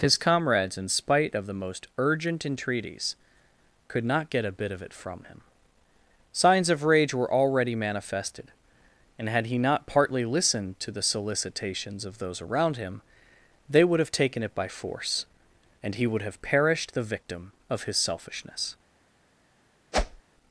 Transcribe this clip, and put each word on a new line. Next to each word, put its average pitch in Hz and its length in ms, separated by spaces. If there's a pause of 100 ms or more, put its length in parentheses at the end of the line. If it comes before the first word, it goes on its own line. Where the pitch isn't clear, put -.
His 143 160
comrades, 127 600
in 95 100
spite 147 460
of 101 100
the 101 80
most 92 320 (140)
urgent 160 440
entreaties, 127 720 (720)
could 120 160
not 147 280
get 117 140
a 101 60
bit 98 200
of 92 100
it - 100
from - 280 (100)
him. 80 120 (920)
Signs 180 380
of 147 100
rage 156 320
were 123 180
already 127 440
manifested, 104 680 (760)
and 110 100
had 117 160
he 120 140
not 131 260
partly 131 400
listened 113 540
to - 100
the 104 140
solicitations 101 1000
of 101 140
those 90 240
around 147 360
him, 107 240 (680)
they 147 140
would 170 160
have 156 100
taken 131 320
it 107 140
by 95 120
force, - 580 (580)
and 104 100
he 120 140
would 110 160
have 104 180
perished 156 540
the 127 80
victim 95 480 (180)
of 110 140
his 101 140
selfishness. - 760 (1800)